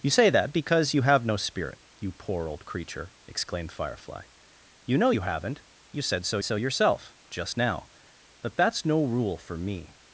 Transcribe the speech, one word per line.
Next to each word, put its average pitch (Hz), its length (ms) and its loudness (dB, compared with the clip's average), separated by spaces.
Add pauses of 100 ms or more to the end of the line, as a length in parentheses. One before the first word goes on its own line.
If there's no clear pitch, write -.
"You 143 80 0
say 214 220 6
that, 117 200 4
because 160 440 2
you 139 80 4
have 131 220 4
no 107 120 2
spirit, - 400 -6 (220)
you 95 120 -6
poor 85 360 -4
old 76 180 -8
creature!" 82 460 -8 (160)
exclaimed - 440 -6
Firefly. - 520 -8 (600)
"You 123 140 2
know 247 140 4
you 117 140 2
haven't, 90 400 -4 (280)
you 143 120 -6
said 90 220 -2
so 107 180 -2
so 107 140 -2
yourself, 131 640 0 (140)
just - 260 -6
now; 117 320 0 (520)
but - 160 -6
that's 190 280 0
no 156 180 2
rule 117 340 0
for 85 200 -10
me." 90 400 -6 (160)